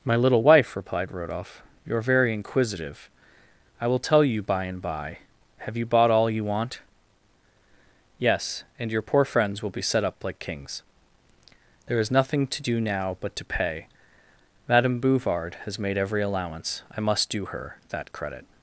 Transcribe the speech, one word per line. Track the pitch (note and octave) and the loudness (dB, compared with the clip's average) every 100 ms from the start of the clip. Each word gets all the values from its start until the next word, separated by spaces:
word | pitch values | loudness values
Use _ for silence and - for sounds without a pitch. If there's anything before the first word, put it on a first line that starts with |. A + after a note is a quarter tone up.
"My | B2+ | 2
little | A#2 B2+ A#2+ | 4 6 6
wife," | B2+ D#3 A#2+ | 8 6 6
replied | - F#2+ F#2 F#2 | -8 -6 -6 -4
Rodolph, | F2+ E2+ E2+ - - - _ | -8 -6 -8 -8 -18 -20 _
"you | - | -4
are | A2+ | -2
very | A#2 C3 B2 | 2 4 4
inquisitive; | A2 G2 C3 A#2+ F#2 D2+ - - _ _ _ _ _ _ _ | 0 -2 0 0 -2 -10 -12 -20 _ _ _ _ _ _ _
I | |
will | A#2+ B2+ | -2 0
tell | - D3+ | 4 4
you | C#3+ A2 | 4 0
by | G2+ F#2+ | 0 -2
and | F#2 F#2 | -2 -6
by. | F2+ D#2 D2 - _ _ _ _ | -6 -6 -8 -12 _ _ _ _
Have | - A2+ | -8 -6
you | |
bought | A#2 A#2 A#2 | 2 4 6
all | A2 A2+ | 6 4
you | A2 | 0
want?" | G#2 G#2 A#2+ - _ _ _ _ _ _ _ _ _ _ _ _ _ _ | -2 -2 -4 -8 _ _ _ _ _ _ _ _ _ _ _ _ _ _
"Yes; | A#2+ G2 - - - - | 2 2 -2 -10 -14 -10
and | A#2 | -4
your | A2+ | -4
poor | - C#3+ | 2 2
friends | C3+ A#2+ G#2 G2 | 4 2 0 -2
will | G#2+ | -6
be | F#2+ | -6
set | - A2+ | -2 0
up | G2+ - | 0 -4
like | G2 - | -10 -8
kings. | - D2+ C2+ - _ _ _ _ _ _ _ _ _ _ | -10 -10 -12 -16 _ _ _ _ _ _ _ _ _ _
There | - A#2+ | -4 -2
is | G#2+ | 2
nothing | C3 C3 D3 C3+ | 2 2 0 -2
to | - | -4
do | B2+ A#2 | -2 -2
now | A2 G2 F#2+ F#2 | 0 -2 -4 -4
but | G2+ | -8
to | - | -10
pay; | - - F2+ D#2+ - _ _ _ _ _ _ _ - | -8 -4 -4 -4 -12 _ _ _ _ _ _ _ 2
Madame | A#2+ B2 A#2+ | 4 4 0
Bouvard | C3 C3 G#2+ F2 E2+ - | 2 2 2 -2 -4 -10
has | - G2+ | -10 -6
made | G2+ G2 | -2 0
every | G2 G#2+ | 0 0
allowance, | G2+ F#2+ F2 D#2+ - - - - | -2 -2 -4 -8 -8 -10 -10 -4
I | |
must | G#2+ G#2 F2 | 0 0 -2
do | G#2+ F#2 | -4 -6
her | B1+ C2+ - _ | -8 -10 -16 _
that | D#2+ C#2 | -10 -10
credit." | - D2 C2 - _ | -10 -10 -10 -18 _